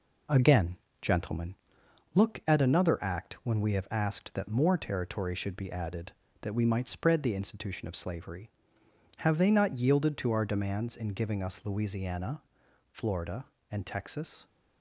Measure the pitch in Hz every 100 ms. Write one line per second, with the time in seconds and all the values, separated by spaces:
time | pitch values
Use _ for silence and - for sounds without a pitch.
0 | _ _ - 143 123 127 85 90 _ _
1 | - 90 - 85 85 - _ _ _ _
2 | _ 180 226 - - 151 131 156 180 127
3 | 98 90 - - 123 110 107 98 - 113
4 | 104 - - - - 110 165 185 - 95
5 | 90 - 90 90 98 92 95 90 85 85
6 | 87 _ _ _ 113 110 117 113 127 -
7 | 165 165 135 98 101 - 101 - 92 -
8 | 92 85 90 87 110 _ _ _ _ _
9 | _ - 160 156 190 214 202 135 123 143
10 | 151 139 120 110 107 101 98 101 117 -
11 | 107 95 107 101 92 - 107 101 104 98
12 | 92 90 92 151 _ _ _ _ _ -
13 | 113 92 85 98 - _ _ 104 - 101
14 | - - 160 - - _ _ _